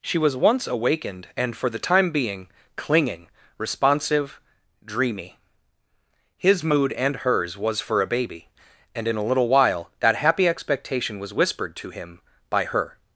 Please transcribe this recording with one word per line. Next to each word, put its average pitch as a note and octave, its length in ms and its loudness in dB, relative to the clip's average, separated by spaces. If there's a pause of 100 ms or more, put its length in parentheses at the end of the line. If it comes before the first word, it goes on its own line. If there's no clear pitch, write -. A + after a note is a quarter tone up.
She - 160 -4
was D3+ 180 2
once G#3 320 4
awakened, A#2 600 -2 (100)
and B2 180 -2
for B2+ 140 -2
the A2 100 -4
time F#3 320 2
being, G#2 380 -4 (260)
clinging, B2 540 0 (280)
responsive, C#3+ 800 0 (440)
dreamy. G#2 560 -4 (1000)
His F3+ 260 2
mood D3 300 2
and C#3 240 -2
hers F#2+ 400 0
was G#2+ 240 -2
for G#2+ 200 0
a F#2+ 60 0
baby, G2 420 -4 (460)
and A2+ 120 -4
in A2+ 80 0
a G#2+ 80 -2
little B2 240 2
while A2+ 520 2
that A2+ 160 4
happy D#3+ 320 2
expectation C3 720 -4
was G2 140 -8
whispered G2+ 440 -2
to F#2+ 140 -12
him F2 280 -12 (300)
by G2+ 160 2
her. F#2 320 -4 (180)